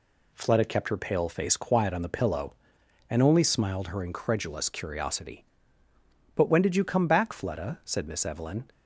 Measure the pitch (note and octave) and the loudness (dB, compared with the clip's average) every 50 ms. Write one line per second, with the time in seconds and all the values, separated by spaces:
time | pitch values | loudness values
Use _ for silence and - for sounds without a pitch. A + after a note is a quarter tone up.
0 | _ _ _ _ _ _ _ - - - A#2 A2 A2+ - - F2+ - - G#2+ G2 | _ _ _ _ _ _ _ -4 2 4 4 4 4 2 0 -4 -2 0 -4 -4
1 | - - G#2 F2+ E2+ E2 - - - - - - - - B2 A#2 G#2+ G2 F2+ F2 | -2 -2 -2 -2 -2 -2 -4 -6 -2 -2 -2 -4 0 2 2 2 2 0 -2 -4
2 | F2 E2+ - - C3 G#2+ E2 C#2+ C#2+ C#2+ - _ _ _ _ _ _ _ _ _ | -4 -4 -2 0 0 0 0 -2 -4 -8 -12 _ _ _ _ _ _ _ _ _
3 | _ _ A#2 A#2 B2+ C#3+ D#3+ E3+ D#3+ - - - G#2+ F#2+ F#2+ F#2+ F#2+ F2+ E2+ G2+ | _ _ 2 4 6 6 6 6 4 2 2 0 0 0 -2 -4 -6 -6 -6 -6
4 | F2+ F2 F2 - - - - - - E2 D2 D2+ D2 - - - - D#2+ D2+ D2+ | -6 -6 -8 -6 -2 -2 -2 -2 -2 -6 -6 -6 -6 -6 -6 -8 -10 -8 -6 -6
5 | D2 C#2+ - - D2 - A#1+ - _ _ _ _ _ _ _ _ _ _ _ _ | -4 -4 -6 -8 -10 -12 -16 -18 _ _ _ _ _ _ _ _ _ _ _ _
6 | _ _ _ _ _ _ _ - D3+ - D#3+ E3 F#3+ G3 F3 G3 G3 - - F#3 | _ _ _ _ _ _ _ 2 4 6 6 4 4 4 2 2 0 2 2 0
7 | F3+ D3+ D#3+ F#3 A3 G#3+ - - - F2+ D2+ D2+ E2 A2+ E3 - _ - - G2+ | 4 4 4 4 4 0 -6 -8 -8 -8 -6 -6 -6 -8 -8 -10 _ -6 -4 -4
8 | D#2 D#2 D#2 - - E2 D2+ D#2+ D#2+ D#2+ F2 A2+ C3 - _ _ _ | -4 -4 -6 -6 -4 -6 -6 -6 -8 -6 -6 -8 -8 -10 _ _ _